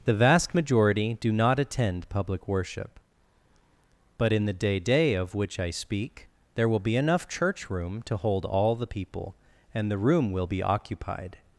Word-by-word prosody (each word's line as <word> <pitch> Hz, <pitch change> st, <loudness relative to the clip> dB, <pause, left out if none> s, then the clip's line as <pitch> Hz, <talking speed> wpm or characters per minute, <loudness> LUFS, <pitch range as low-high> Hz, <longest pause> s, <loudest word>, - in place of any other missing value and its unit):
The 120 Hz, -, +3 dB
vast 160 Hz, -, +6 dB
majority 110 Hz, -8 st, +3 dB
do 115 Hz, -, +1 dB
not 115 Hz, +5 st, +3 dB
attend 105 Hz, -10 st, -2 dB
public 95 Hz, -1 st, -4 dB
worship. 95 Hz, -2 st, -5 dB, 1.2 s
But 115 Hz, -1 st, +2 dB
in 105 Hz, -1 st, +2 dB
the 105 Hz, -, -1 dB
day 100 Hz, +1 st, 0 dB
day 135 Hz, -, +4 dB
of 90 Hz, +1 st, -4 dB
which 100 Hz, -1 st, -3 dB
I 90 Hz, -2 st, -2 dB
speak 100 Hz, +4 st, -6 dB, 0.3 s
there 115 Hz, -, +2 dB
will 110 Hz, -1 st, +2 dB
be 110 Hz, +3 st, -1 dB
enough 160 Hz, +7 st, +2 dB
church 180 Hz, +3 st, -2 dB
room 95 Hz, +3 st, -6 dB
to 115 Hz, -, -3 dB
hold 100 Hz, -2 st, -1 dB
all 105 Hz, +4 st, +2 dB
the 120 Hz, 0 st, -6 dB
people, 95 Hz, -2 st, -10 dB, 0.4 s
and 105 Hz, -2 st, -2 dB
the 100 Hz, -, -1 dB
room 125 Hz, -, +3 dB
will 90 Hz, -1 st, -3 dB
be 95 Hz, -1 st, -3 dB
occupied. -, -, -4 dB
105 Hz, 175 wpm, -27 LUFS, 95-120 Hz, 1.2 s, vast